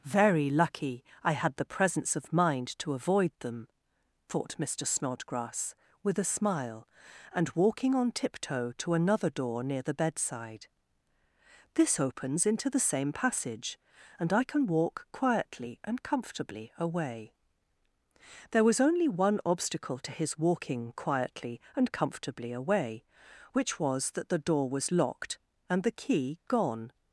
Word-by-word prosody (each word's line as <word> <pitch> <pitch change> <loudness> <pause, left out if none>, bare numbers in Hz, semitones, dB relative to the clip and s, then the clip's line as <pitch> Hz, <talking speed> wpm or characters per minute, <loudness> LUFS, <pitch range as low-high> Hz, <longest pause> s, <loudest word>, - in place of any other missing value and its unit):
'Very 165 -2 +5
lucky 145 -4 +1 0.2
I 170 - +4
had 140 -2 -1
the - - -4
presence 180 -6 +2
of 155 - -7
mind 160 -7 +3
to 150 -5 -2
avoid 175 +7 +2
them,' 115 -2 -8 0.6
thought - - -4
Mister - - -2
Snodgrass 125 -1 -2 0.3
with 200 -1 0
a 200 -5 +2
smile, 130 - -1 0.5
and 165 -5 +1
walking 220 +9 +3
on 250 -2 +3
tiptoe 135 - -3
to 170 - 0
another 185 +2 +3
door 120 -5 -3
near 135 0 -3
the 150 - -2
bedside; 120 -9 -2 1.1
'this 325 - +5
opens 135 +6 +1
into 220 +5 +2
the 275 0 +2
same 145 - +3
passage, 130 - -1 0.4
and 170 +2 0
I 225 +4 +6
can 290 +1 +1
walk 165 -5 0
quietly 205 - -1
and 235 +4 -4
comfortably 115 - -5
away.' 160 -10 -4 1.2
There 225 -1 +5
was 225 +1 +6
only 325 +5 +5
one 200 - +3
obstacle 165 -6 -1
to - - -8
his 160 -3 -2
walking 150 -8 -1
quietly 125 -5 -3
and 255 -4 +3
comfortably 135 -5 -4
away, 120 - -1 0.5
which 265 -8 0
was 135 -3 +1
that - - -6
the 175 - +2
door 145 -3 +1
was 140 +5 -1
locked 170 -3 0 0.3
and 180 +1 +2
the 235 - 0
key 150 - 0
gone. 130 - 0
160 Hz, 140 wpm, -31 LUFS, 130-205 Hz, 1.2 s, I